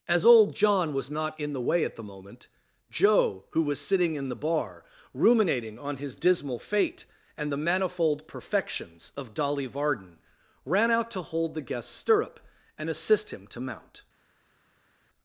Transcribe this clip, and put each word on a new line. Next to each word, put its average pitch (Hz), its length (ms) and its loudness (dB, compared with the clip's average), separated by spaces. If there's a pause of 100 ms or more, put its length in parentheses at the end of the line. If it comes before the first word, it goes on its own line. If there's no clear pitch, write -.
As 170 180 2
old 220 300 8
John 190 380 2
was 135 180 -2
not 156 280 -4
in 147 140 -4
the 135 80 -4
way 156 240 0
at 120 100 -6
the 113 80 -10
moment, 98 440 -14 (420)
Joe, 151 600 2
who 160 100 2
was 143 180 0
sitting 180 360 0
in 139 140 -4
the 123 60 -4
bar 110 500 -4 (280)
ruminating 147 640 2
on 143 200 -6
his 131 180 -6
dismal 143 420 0
fate 196 460 -2 (320)
and 147 160 -4
the 143 60 -2
manifold 165 680 0
perfections - 920 -6
of 120 160 -10
Dolly 143 320 0
Varden, 117 540 -4 (440)
ran 202 260 2
out 233 220 0
to 190 100 -4
hold 160 320 -2
the 151 80 -4
guest's 123 320 -4
stirrup - 460 0 (380)
and 156 120 -6
assist - 420 2
him 98 160 -12
to - 120 -10
mount. 123 440 -10 (1200)